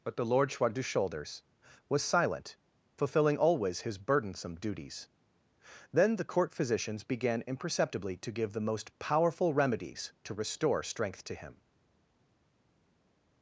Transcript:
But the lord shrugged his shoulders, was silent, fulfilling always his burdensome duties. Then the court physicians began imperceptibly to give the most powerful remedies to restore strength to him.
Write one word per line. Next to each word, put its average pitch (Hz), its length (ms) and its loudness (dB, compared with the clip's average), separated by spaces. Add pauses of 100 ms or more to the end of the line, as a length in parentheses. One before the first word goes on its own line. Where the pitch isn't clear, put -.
But - 140 -6
the 127 80 0
lord 131 260 4
shrugged 117 260 0
his 127 100 -4
shoulders, 85 560 -2 (440)
was 143 160 2
silent, 120 540 0 (400)
fulfilling 147 400 4
always 127 440 2
his 104 180 -6
burdensome 98 560 0
duties. 82 520 -6 (840)
Then 208 220 4
the 175 100 -4
court - 260 0
physicians 110 520 -2
began 117 420 0
imperceptibly 127 720 -2
to - 140 -8
give 107 220 -2
the 107 140 -2
most 110 300 -4
powerful 165 560 2
remedies 127 580 0 (120)
to - 100 -8
restore 104 480 0
strength 98 440 -6
to - 100 -8
him. 76 260 -14 (1800)